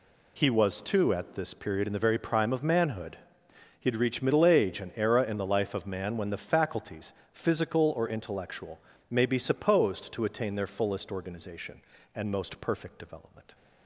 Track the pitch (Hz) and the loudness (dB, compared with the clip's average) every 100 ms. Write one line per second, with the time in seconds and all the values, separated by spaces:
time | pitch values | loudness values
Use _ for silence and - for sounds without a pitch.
0 | _ _ _ - 143 110 104 - - 196 | _ _ _ 0 4 6 4 2 0 2
1 | 151 90 90 - 90 - 104 98 101 101 | 4 2 -2 -8 -8 -6 -4 -2 -2 2
2 | 113 110 - 113 110 127 151 170 165 98 | 2 0 0 0 0 0 0 2 0 -2
3 | 82 - - _ _ - - _ 127 113 | -10 -14 -20 _ _ -20 -20 _ -2 0
4 | 120 - 131 151 170 160 98 - 92 113 | 0 0 2 6 8 6 4 -2 -10 -2
5 | 110 120 113 107 95 101 101 98 98 92 | 2 4 2 -2 0 0 0 -4 -6 -4
6 | 98 117 101 101 - 160 156 110 - 80 | -4 -4 -4 -6 0 0 0 -4 -8 -16
7 | - _ _ - 165 160 160 165 156 135 | -16 _ _ -4 0 0 0 2 2 0
8 | 113 110 - 98 87 - 85 80 - - | -2 -4 -4 -8 -6 -12 -12 -14 -20 -20
9 | _ 120 123 127 - - - 202 107 92 | _ 0 2 2 0 0 4 4 4 0
10 | - - 107 - 110 101 98 - 107 98 | -10 -4 -4 -2 -4 -2 -4 -2 -2 -2
11 | - 95 90 87 92 85 - - _ - | -6 -8 -8 -12 -12 -12 -14 -16 _ -20
12 | _ 113 104 98 92 - - 107 98 - | _ -6 -2 -2 -2 -6 -4 -4 -6 -16
13 | - 80 - - - _ _ _ | -18 -18 -20 -20 -20 _ _ _